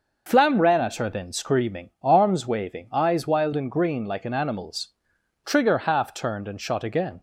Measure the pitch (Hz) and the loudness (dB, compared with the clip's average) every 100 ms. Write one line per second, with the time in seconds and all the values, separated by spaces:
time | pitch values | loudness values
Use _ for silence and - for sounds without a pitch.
0 | _ _ - 240 294 247 170 170 113 - | _ _ 2 4 6 4 4 4 0 -2
1 | 110 101 90 - - 135 117 92 87 _ | -4 -4 -6 -10 0 2 2 -4 -14 _
2 | 131 170 208 175 120 110 92 85 92 123 | 4 4 6 0 0 -4 -4 -10 -6 -2
3 | 165 170 147 156 156 147 131 143 175 135 | 0 0 0 0 0 -2 -2 0 0 -2
4 | 104 98 120 127 151 104 82 - - _ | -4 -6 -4 -4 -4 -6 -8 -12 -12 _
5 | _ _ _ _ - 294 226 147 - 151 | _ _ _ _ 0 2 4 2 2 0
6 | 120 - 123 104 101 101 - 110 113 151 | -2 -4 -6 -4 -8 -10 -4 -4 -2 -4
7 | 160 92 | -4 -8